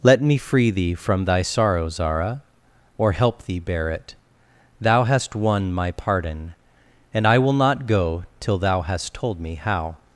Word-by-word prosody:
Let 130 +1 +8
me 145 0 +4
free 120 -1 +2
thee 90 -3 -2
from 95 +3 -1
thy 90 -1 +2
sorrow, 90 -7 +1
Zara, 80 - -3 0.6
or 110 0 +3
help 120 +2 0
thee 90 -1 -5
bear 85 -2 -4
it. 80 - -8 0.6
Thou 115 +2 +5
hast 130 -1 0
won 105 -3 0
my 90 0 -2
pardon, 85 -4 -4 0.6
and 110 0 +2
I 115 +2 +7
will 135 +2 +4
not 135 -1 +2
go 90 -7 0 0.2
till 100 -3 -1
thou 95 -1 +1
hast 90 -3 -5
told 115 -8 -5
me 80 0 -8
how. 80 +1 -4
95 Hz, 170 wpm, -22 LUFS, 85-115 Hz, 0.6 s, Let